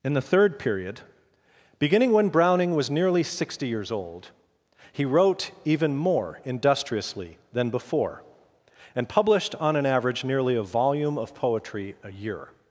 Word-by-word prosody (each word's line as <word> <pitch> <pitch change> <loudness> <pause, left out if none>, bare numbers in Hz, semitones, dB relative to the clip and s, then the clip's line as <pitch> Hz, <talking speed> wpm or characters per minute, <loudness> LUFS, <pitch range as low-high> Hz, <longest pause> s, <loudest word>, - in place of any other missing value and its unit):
In 135 +2 -2
the 135 - +1
third 185 +9 +4
period, 95 -1 -4 0.8
beginning 205 - +4
when 210 -2 +5
Browning 175 +1 +4
was 145 -2 0
nearly 175 +3 +2
sixty 160 -4 -5
years 110 -5 -5
old, 90 -2 -8 0.6
he 140 - -2
wrote 185 +7 +3
even 155 -1 +1
more 170 +6 -1
industriously 125 - -2 0.2
than 120 0 0
before, 125 +1 -3 0.7
and 125 -1 -2
published 210 -2 +2
on 155 -1 0
an 145 -1 +1
average 125 -1 +1
nearly 130 -1 0
a 115 - -1
volume 140 +9 0
of 140 - -7
poetry 110 -6 -4
a 100 - -15
year. 100 +3 -9
140 Hz, 145 wpm, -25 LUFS, 120-170 Hz, 0.8 s, when